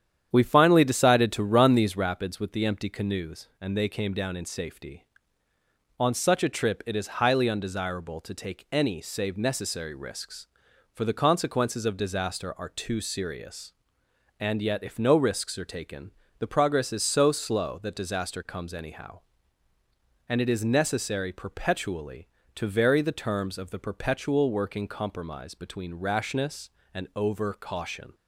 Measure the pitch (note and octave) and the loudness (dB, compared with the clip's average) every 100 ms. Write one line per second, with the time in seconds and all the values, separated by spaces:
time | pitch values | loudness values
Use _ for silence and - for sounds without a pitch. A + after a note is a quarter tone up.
0 | _ _ _ B2 A#2+ D3 E3 E3+ C3+ B2+ | _ _ _ 4 8 8 10 8 6 6
1 | C3 B2 A#2 - G2+ A#2 C3 A#2+ G#2+ F#2 | 6 8 4 2 4 6 8 8 4 0
2 | F#2 F2+ F#2+ - G2+ G#2+ G#2+ G2+ G2+ - | -2 -2 -6 -4 -6 -2 -2 -2 -6 -4
3 | G2+ G2 D#2+ D#2+ - _ F#2+ G2+ G#2 - | -2 -2 -6 -12 -18 _ -4 -2 -2 -2
4 | G#2 G2 F#2+ F2+ E2+ - E2 - D2+ - | -4 -2 -4 -6 -8 -6 -8 -10 -16 -16
5 | _ _ _ _ _ _ _ _ _ _ | _ _ _ _ _ _ _ _ _ _
6 | B2 A#2+ - F3+ D#3+ - A2+ F#2+ - G#2+ | 0 2 2 4 2 0 0 0 -4 -4
7 | G2 - A#2+ C3+ B2 G#2+ F#2+ F#2+ F#2 F2+ | -4 2 4 4 2 0 -4 -4 -4 -6
8 | E2+ D#2+ - F#2+ G2 F#2 _ C#3+ C#3 E2 | -8 -12 -10 -10 -10 -10 _ 0 0 -2
9 | - - G2 F#2 A#2+ C3 G2+ F2 D#2+ C#2 | -8 -4 -4 -2 -2 -2 -6 -6 -8 -10
10 | C2+ - - - - _ _ _ _ - | -12 -10 -12 -14 -18 _ _ _ _ -4
11 | A2+ G#2+ C#3+ F3 C#3+ B2+ A#2+ A#2+ A2 G2 | -2 2 4 4 0 0 0 0 -4 -2
12 | G2+ F#2+ F#2 - F#2 - F2+ - - A2+ | -2 -2 -4 -6 -10 -8 -10 -10 -4 -4
13 | - - F2+ C2+ - - - _ _ _ | -4 -4 -6 -6 -12 -14 -18 _ _ _
14 | _ _ _ _ G#2 A2 G#2 G#2 - - | _ _ _ _ -2 0 0 -2 -6 0
15 | A#2 D#3 B2+ - - - F2+ F2+ D#2 D2 | 4 6 6 0 -6 -8 -8 -10 -10 -12
16 | C#2+ _ _ _ A#2 - D3 C#3+ B2 A2 | -14 _ _ _ -2 2 4 2 0 -4
17 | - - C#3+ D3 - A2 D#2+ B1+ G#2 - | 0 4 4 4 -2 0 0 -6 -8 -6
18 | F2+ F#2+ F2+ F#2 - F#2+ F2 E2+ D#2+ - | -4 -4 -4 -8 -10 -10 -8 -10 -12 -14
19 | C2 - _ _ _ _ _ _ _ _ | -18 -18 _ _ _ _ _ _ _ _
20 | _ _ - A#2+ B2 A#2 A2+ C3+ D#3 B2+ | _ _ -2 0 2 2 4 2 2 -2
21 | - G2+ F#2 - G2 - - F#3 - E2+ | -2 -4 -4 -8 -12 -4 -2 -2 -2 -6
22 | D2 C2 - _ _ - A2 G2+ A#2 D3 | -8 -14 -20 _ _ -6 -2 4 6 6
23 | D#3 - - G2+ F#2+ F#2+ F#2 - - - | 2 -2 -4 -2 -2 -6 -10 -8 -8 -4
24 | - C3+ - C#3+ C#3 G#2 G2+ G#2+ G2+ - | -2 -2 0 2 2 0 -2 -4 -6 -4
25 | G#2 - E2 C#2+ B1+ - F2+ - F2+ E2+ | -6 -6 -10 -10 -14 -14 -12 -8 -8 -6
26 | F#2+ G#2+ - C3 C#3+ - - _ _ F#2+ | -2 -2 -2 -2 -2 -6 -18 _ _ -10
27 | F#2 G#2 G#2 G#2+ G#2 F#2+ - F2+ D#2+ - | -8 -2 -2 0 -6 -6 -8 -8 -6 -10
28 | - _ | -14 _